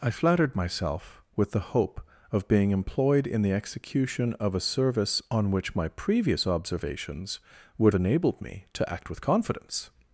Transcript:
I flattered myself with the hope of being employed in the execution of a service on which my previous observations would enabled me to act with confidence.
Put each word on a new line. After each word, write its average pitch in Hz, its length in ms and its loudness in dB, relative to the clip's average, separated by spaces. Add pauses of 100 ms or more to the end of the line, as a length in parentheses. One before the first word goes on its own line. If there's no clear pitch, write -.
I 131 60 0
flattered 165 460 2
myself 85 640 -4 (140)
with 104 160 2
the 98 180 -2
hope - 320 0 (300)
of 101 160 -2
being 101 240 6
employed 135 560 0
in 113 160 0
the 98 100 2
execution 123 840 -2
of 101 160 -2
a 90 100 -2
service 123 640 0
on 104 220 2
which 95 240 -2
my 80 140 -2
previous 190 580 0
observations 85 920 -4 (380)
would 110 160 6
enabled 110 480 2
me 95 320 -12
to - 200 -4
act - 180 -10
with - 100 -10
confidence. - 720 -2 (220)